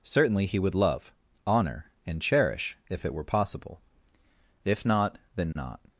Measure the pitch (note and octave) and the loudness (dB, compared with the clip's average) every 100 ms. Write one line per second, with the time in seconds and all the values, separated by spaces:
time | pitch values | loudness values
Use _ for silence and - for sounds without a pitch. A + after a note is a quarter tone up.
0 | - C3+ D3 G2+ G2 G2 F#2 F#2 G2 C2 | 2 2 4 2 2 2 2 4 2 2
1 | - _ _ _ - A2+ E2 D#2 - _ | -8 _ _ _ 0 0 0 -6 -16 _
2 | - D#2+ - C#3+ F#2 - - - _ F2+ | -8 -6 0 2 2 -2 -8 -10 _ -6
3 | D#2+ D2+ D#2 G#2 G2 - - - _ _ | -6 -6 -2 0 0 -4 -12 -18 _ _
4 | _ _ _ _ _ _ G2 G#2 A2+ G#2+ | _ _ _ _ _ _ -2 0 2 2
5 | G#2 - _ - E2 D#2 B1+ A1 - | 0 -4 _ -4 -4 -4 -8 -12 -18